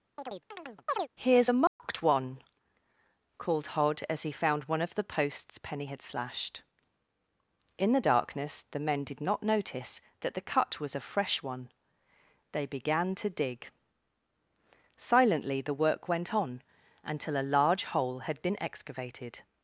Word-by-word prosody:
"Here's 245 -1 +7
a 245 - +6
marked 340 - +1
one!" 130 -4 +2 0.9
called 155 -3 -1
Hod 150 0 +1
as 160 -1 -1
he 155 -2 -4
found 150 0 +1
one 160 +2 0
of 170 - -3
the 210 - 0
posts 145 -7 -2
Penny 145 -1 -7
had 140 -1 -10
slashed. 120 +1 -4 1.1
In 195 +6 +4
the 270 -2 +3
darkness 140 +4 +2
the 145 - -4
men 145 -2 0
did 140 +2 -5
not 200 +7 0
notice 205 - 0 0.2
that - - -3
the - - -6
cut - - +1
was 145 -2 -3
a 140 - -2
fresh 200 +8 0
one. 130 -2 -8 0.8
They 150 - -2
began 155 +7 0
to 210 +2 -1
dig. 140 -9 -4 1.3
Silently 165 - +4
the 140 +1 -4
work 155 +3 +2
went 175 +3 0
on 145 - -1 0.4
until 150 -1 -3
a 135 +1 -3
large 150 +6 +5
hole 130 0 -2
had 155 -3 -4
been 185 +3 -1
excavated. 125 -3 -7
150 Hz, 145 wpm, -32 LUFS, 135-180 Hz, 1.3 s, Here's